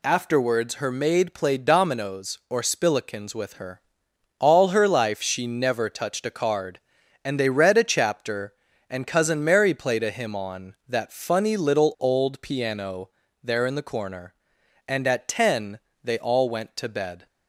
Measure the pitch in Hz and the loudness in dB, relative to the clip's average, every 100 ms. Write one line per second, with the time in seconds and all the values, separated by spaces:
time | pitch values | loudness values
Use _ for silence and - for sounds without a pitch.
0 | 135 180 - 151 120 117 117 - 139 127 | 0 0 2 0 2 0 -2 -6 -6 -2
1 | 147 175 185 - 151 135 127 165 185 117 | 0 2 0 -2 -2 0 4 4 4 -2
2 | 101 95 95 - _ 123 - - 175 135 | -6 -10 -12 -14 _ -4 -4 0 2 2
3 | - 107 104 113 101 - 95 90 _ _ | -2 -12 -10 -8 -8 -10 -14 -16 _ _
4 | _ _ _ _ 139 170 190 202 208 156 | _ _ _ _ 6 6 6 4 4 4
5 | 110 104 - - 120 120 131 120 110 - | 2 -2 -4 -4 -4 -2 -2 0 -4 -4
6 | 107 - 117 - 113 104 92 90 _ _ | -8 -6 -10 -4 -2 -2 -4 -14 _ _
7 | _ _ 135 143 135 131 170 214 226 - | _ _ -6 0 2 6 6 4 2 0
8 | 110 - - 101 101 _ _ _ _ 131 | 0 -2 -8 -8 -8 _ _ _ _ -8
9 | 127 170 160 151 151 190 208 151 135 113 | -2 0 2 0 4 4 4 0 -2 -2
10 | 110 107 113 104 95 92 95 - - 120 | -2 -4 -8 -6 -8 -10 -14 -20 -4 -4
11 | 104 - - 175 214 214 147 143 151 - | -4 -12 0 2 2 0 2 4 4 2
12 | 131 131 135 135 - 135 117 107 98 92 | 0 2 0 -4 -8 -4 -4 -4 -6 -8
13 | 92 _ _ _ 120 117 127 143 151 117 | -12 _ _ _ -4 0 0 -4 -6 -8
14 | 98 92 90 _ _ _ _ _ - 135 | -6 -10 -16 _ _ _ _ _ -6 -2
15 | 131 123 - - 220 131 104 104 _ _ | 0 -2 -2 0 2 2 -4 -14 _ _
16 | 123 117 120 127 127 113 110 - 120 107 | -6 -4 0 2 2 -2 -8 -10 -8 -6
17 | 95 87 _ _ | -8 -10 _ _